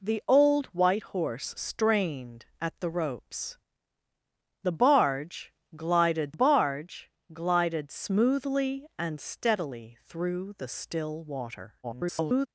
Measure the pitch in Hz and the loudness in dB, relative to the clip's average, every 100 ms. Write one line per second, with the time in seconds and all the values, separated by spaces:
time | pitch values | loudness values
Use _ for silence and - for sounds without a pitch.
0 | 190 220 - 269 294 294 269 175 180 208 | -2 -4 4 6 8 4 -2 2 4 4
1 | - 190 151 117 - - - - 220 214 | -2 -2 -2 -4 -10 -10 -12 0 2 2
2 | 180 139 123 117 - _ 165 _ 170 170 | 0 -4 -10 -16 -20 _ -6 _ -4 -2
3 | 156 120 _ - - - _ _ _ _ | -2 -4 _ -12 -12 -14 _ _ _ _
4 | _ _ _ _ _ _ 185 160 262 277 | _ _ _ _ _ _ -4 2 6 6
5 | 151 135 160 - - _ _ 151 165 175 | 4 0 -6 -12 -16 _ _ -8 0 4
6 | 170 160 147 151 269 277 147 139 170 - | 4 2 -2 2 4 4 2 -2 -8 -16
7 | - _ _ 165 175 175 175 165 147 - | -20 _ _ -6 0 2 2 -2 -6 -12
8 | - 196 247 269 277 269 269 269 285 - | -2 2 4 2 0 -2 -2 -4 -10 -6
9 | 165 151 - - 233 208 147 120 117 117 | -6 -6 -10 -4 0 0 -2 -8 -14 -20
10 | _ 165 180 180 190 202 127 - - 165 | _ -4 -4 -4 -6 -10 -10 -10 -6 -4
11 | 156 156 151 139 120 101 98 _ 123 120 | -4 -6 -8 -8 -8 -10 -14 _ -10 -4
12 | 175 - 156 254 277 | -4 -2 0 0 0